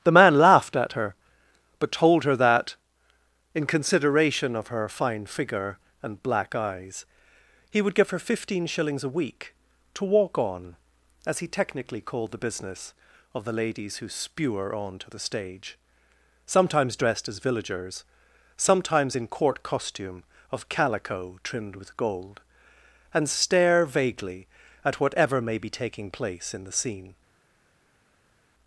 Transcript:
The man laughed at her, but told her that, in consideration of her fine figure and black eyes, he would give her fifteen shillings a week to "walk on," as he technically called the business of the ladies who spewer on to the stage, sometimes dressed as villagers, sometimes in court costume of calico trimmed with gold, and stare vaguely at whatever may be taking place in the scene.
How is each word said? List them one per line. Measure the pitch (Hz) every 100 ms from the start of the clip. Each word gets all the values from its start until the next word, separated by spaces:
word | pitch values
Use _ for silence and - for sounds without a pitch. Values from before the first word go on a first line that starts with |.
The | 175
man | 170 190 147
laughed | 170 170 -
at | 135 120
her, | 120 104 - _ _ _ _ _ _
but | 147
told | - 165 170
her | 143
that, | 123 123 117 - - _ _ _ _ _ _ _
in | 165
consideration | 143 160 139 175 147 147 156 - 135
of | 117 104
her | 117 107
fine | - 131 110 101
figure | - 147 107 98 98 _ _
and | - 101
black | 127 110 95
eyes, | 123 107 92 95 - - _ _ _ _ _ _
he | 214
would | 202
give | 196 190
her | 175
fifteen | - 220 - 185
shillings | 170 - 151 143
a | 139
week | 143 127 _ - _ _ _ _
to | -
"walk | 196 208 190 -
on," | 110 90 90 87 _ _ _ _ -
as | 151
he | 170
technically | - 196 135 - 113
called | - 127 110
the | 107
business | 120 - 95 92 - _ _ _ _
of | 127
the | 107
ladies | 113 113 117 104 -
who | 110
spewer | - - - 143 101 98
on | 107 101 92
to | -
the | 110
stage, | - 117 92 95 - - _ _ _ _ _ _
sometimes | - 190 185 151 131
dressed | - 123 110 -
as | 101
villagers, | 131 117 - 92 92 - _ _ _ _ _
sometimes | - - 190 - 156 135 123
in | 113
court | - 147 -
costume | - 135 - - 95 90 _ _ _
of | 127 -
calico | - 143 104 - 98 90 92
trimmed | - 123 104
with | 95 95 -
gold, | 117 92 95 104 _ _ _ _ _ _ _
and | 165 147
stare | - - 180 175 175
vaguely | 160 143 127 - 95 92 92 _ - _
at | 147 -
whatever | 139 - 151 135
may | 113 110
be | 107
taking | - 120 - 101
place | - 113 87 -
in | 101 95
the |
scene. | - 131 98 92 - _ _ _ _ _ _ _ _ _ _ _ _ _ _